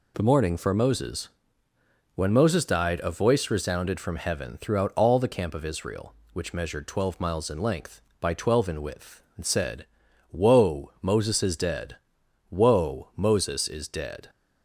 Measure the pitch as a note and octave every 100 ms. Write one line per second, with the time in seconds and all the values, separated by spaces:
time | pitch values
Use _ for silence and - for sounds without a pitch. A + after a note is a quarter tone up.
0 | _ - G#2+ C#3+ F#2 E2+ G2 G2 B2+ B2
1 | B1 C2+ - _ _ _ _ _ _ _
2 | _ - F#2+ A2+ D#3+ E3+ - F2 E2+ F2
3 | F#2 E2 G#2 C#3 - G#2 - F2+ F2+ F#2
4 | - E2+ F2+ D#2 B1+ A#1 - G2+ G2 -
5 | A2+ B2 B2 - E2+ D#2+ D#2 D#2 - G1+
6 | G1+ - _ - - F2+ E2 D2+ D2+ -
7 | F#2+ - F2 E2 - D2+ A2 F2 - -
8 | _ _ E2+ E2+ - A#2 F2+ D#2 C#2+ -
9 | - - _ - E2+ G#2+ C#2 B1 - _
10 | _ _ _ D#2 G#2 B2+ G2 C#2+ C#2 _
11 | F#2+ G#2+ G#2+ G#2 G2+ E2 F2+ C#2 A1+ -
12 | _ _ _ _ _ F2 A#2 G#2 D#2 C2+
13 | - - G2+ G#2 D#2+ C#2 - D#2 D2+ E2
14 | C2 G1+ - _ _ _